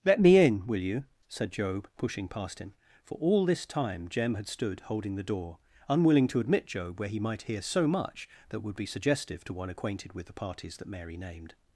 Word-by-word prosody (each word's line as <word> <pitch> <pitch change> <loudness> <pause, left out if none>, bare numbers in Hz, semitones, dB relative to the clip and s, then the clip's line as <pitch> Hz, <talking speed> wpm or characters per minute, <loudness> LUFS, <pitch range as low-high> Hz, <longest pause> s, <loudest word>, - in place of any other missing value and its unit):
"Let 195 +2 +6
me 185 -1 +11
in, 115 - +6
will 110 -5 -2
you?" 100 +9 -3 0.3
said 110 - -5
Job, 100 -1 -4
pushing 100 -6 -4
past - - -8
him, - - -13 0.3
for - - -11
all 190 +5 +4
this 175 -3 +1
time 100 - -4
Jem 115 +6 -1
had 105 -1 -8
stood 105 -5 -4
holding 105 -2 -5
the 100 - -5
door, 90 -4 -6 0.3
unwilling 145 -2 +6
to 125 - +1
admit 165 - +2
Job 90 -2 -8
where 105 -1 -4
he 110 +1 -4
might 110 +1 -4
hear 110 -3 -5
so 165 - +1
much 185 +5 -2 0.2
that 110 - -7
would 105 -3 -8
be 105 - -5
suggestive 135 -8 -2
to 95 - -9
one 90 0 -8
acquainted 100 +2 -7
with - - -10
the - - -20
parties - - -9
that - - -14
Mary 85 -4 -11
named. 85 -3 -13
110 Hz, 220 wpm, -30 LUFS, 95-140 Hz, 0.3 s, me